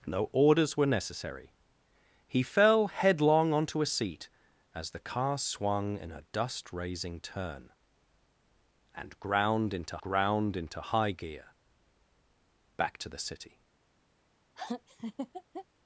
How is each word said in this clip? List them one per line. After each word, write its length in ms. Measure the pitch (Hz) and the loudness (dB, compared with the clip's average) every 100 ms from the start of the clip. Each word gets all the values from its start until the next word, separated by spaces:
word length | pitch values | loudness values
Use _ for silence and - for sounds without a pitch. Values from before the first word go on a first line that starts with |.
No 240 | - 92 87 | -4 -2 0
orders 440 | 127 147 156 156 | 4 6 6 4
were 100 | - | 2
necessary. 640 | 139 110 - 87 82 67 62 _ _ _ _ _ _ _ _ | 2 2 -2 -8 -10 -10 -16 _ _ _ _ _ _ _ _
He 160 | 127 | -2
fell 440 | 127 - 214 220 208 | 2 6 6 6 2
headlong 640 | - 190 170 151 156 160 | 2 2 6 4 6 4
onto 280 | 151 156 156 | 2 0 0
a 40 | |
seat 440 | 147 - 104 76 - _ _ _ _ | 0 0 -4 -6 -16 _ _ _ _
as 180 | 80 80 | -10 -8
the 80 | - | -10
car 380 | - 123 135 139 | -6 -2 -2 -2
swung 600 | - - 101 101 101 101 | -4 -2 0 0 -2 -4
in 140 | 87 | -8
a 120 | 76 - | -12 -6
dust 400 | 107 123 - - | -4 -4 -6 -8
raising 480 | 87 90 90 90 85 | -6 -6 -6 -8 -10
turn 500 | - - 92 69 62 _ _ _ _ _ _ _ _ _ _ _ _ | -10 -6 -6 -8 -16 _ _ _ _ _ _ _ _ _ _ _ _
and 240 | - - - | -16 -16 -12
ground 540 | 98 101 104 110 107 | 0 2 4 2 0
into 240 | 92 82 82 | -2 -6 -8
ground 560 | 95 98 98 107 107 92 | -2 2 2 2 0 -2
into 240 | 82 - | -6 -10
high 320 | - 110 107 | -2 0 0
gear, 340 | 92 82 73 - _ _ _ _ _ _ _ _ _ _ _ _ - | -2 -10 -12 -16 _ _ _ _ _ _ _ _ _ _ _ _ -4
back 220 | 82 - | -4 -4
to 100 | - | -12
the 100 | - | -10
city. 420 | - 78 - _ _ _ _ _ _ _ _ _ _ - - 240 _ - 226 - 269 370 _ 370 381 _ | -10 -12 -16 _ _ _ _ _ _ _ _ _ _ -14 -10 -10 _ -14 -12 -10 -10 -12 _ -18 -18 _